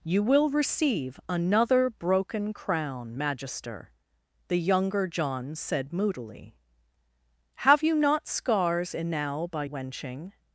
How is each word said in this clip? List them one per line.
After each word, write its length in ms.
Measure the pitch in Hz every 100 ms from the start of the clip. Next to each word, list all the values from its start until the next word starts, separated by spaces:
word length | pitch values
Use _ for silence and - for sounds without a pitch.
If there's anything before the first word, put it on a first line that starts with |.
'You 200 | 160 190
will 260 | 208 277 302
receive 680 | 285 285 - 302 196 127 - -
another 600 | 175 175 208 233 254 254
broken 600 | - 170 190 190 214 208
crown, 680 | 214 - 165 151 127 117 120
magister,' 760 | 147 135 135 - 123 101 - _ _ _ _ _ _
the 100 | 180
younger 500 | 170 190 190 202 185
John 480 | - 147 131 127 156
said 340 | - 147 135
moodily. 640 | 170 208 156 110 104 98 _ _ _ _ _ _ _ _ _ _
'Have 280 | - 269 294
you 120 | 311
not 320 | 311 294 294 -
scars 680 | - - 208 170 170 180
enow 540 | 143 165 160 147 143 175
by 160 | 156 147
wenching?' 680 | 143 131 - 131 127 180 _ _